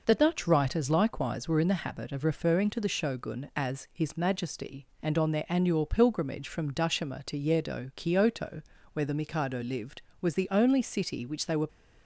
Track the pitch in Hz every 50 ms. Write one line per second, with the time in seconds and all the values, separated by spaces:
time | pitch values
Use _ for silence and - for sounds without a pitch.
0 | _ - 220 - 294 320 339 - - 170 165 143 139 127 - 165 139 131 156 170
1 | 208 226 - - 143 120 113 113 - - 160 156 165 180 196 170 - 120 - -
2 | - 127 139 135 135 156 151 - - 170 165 180 208 208 - 233 202 196 - -
3 | - 143 135 127 - 117 113 120 143 - _ 151 139 127 135 135 - _ _ -
4 | 160 143 - 165 175 185 196 - 180 156 - - - - 143 139 - _ _ _
5 | - 156 151 160 160 156 156 151 - - 175 180 180 180 165 156 151 - - -
6 | 233 247 220 - 156 135 - - 139 - - - 156 143 131 - 165 165 - -
7 | 170 139 131 131 139 - - 143 143 151 160 160 156 147 131 117 123 135 - -
8 | - 170 175 190 208 233 226 - - - - 156 - - - - - - _ 151
9 | 147 139 143 151 151 - - 160 143 131 131 123 120 120 131 123 104 139 - -
10 | - - - - - 175 156 - 190 - 196 202 233 254 269 269 226 - - 208
11 | 180 - - - 120 123 151 147 - - 165 151 156 151 - _ _ _ _ -
12 | _